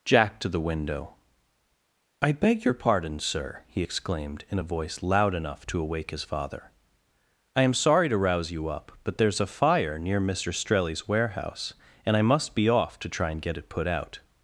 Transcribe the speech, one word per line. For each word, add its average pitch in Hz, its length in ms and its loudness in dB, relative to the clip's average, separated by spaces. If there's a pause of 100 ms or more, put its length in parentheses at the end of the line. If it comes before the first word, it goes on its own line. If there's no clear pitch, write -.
Jack 113 360 4
to 101 100 -4
the 85 100 0
window. 78 540 -4 (1080)
"I 147 80 4
beg 220 340 2
your 123 80 4
pardon, 85 460 0
sir," - 480 -6
he - 160 -2
exclaimed 76 680 -6
in 98 100 -2
a 87 160 -4
voice 80 280 -6
loud 98 320 2
enough 78 340 -6
to 87 140 -4
awake 80 300 -6
his 78 120 -8
father; - 520 -8 (800)
"I 131 80 4
am 127 100 4
sorry 156 360 4
to 113 80 2
rouse 90 340 2
you 80 160 -4
up, 73 240 -8 (140)
but - 140 -6
there's 107 200 4
a 98 80 0
fire 139 500 0
near 92 220 0
Mister 95 320 -2
Strelley's 87 560 0
warehouse, 104 680 -4 (300)
and 107 120 2
I 107 60 4
must 135 320 2
be 107 140 4
off 113 320 2
to - 80 -8
try 85 220 -4
and 80 100 -6
get 82 160 -4
it - 120 -12
put 82 180 -4
out. 82 320 -4 (240)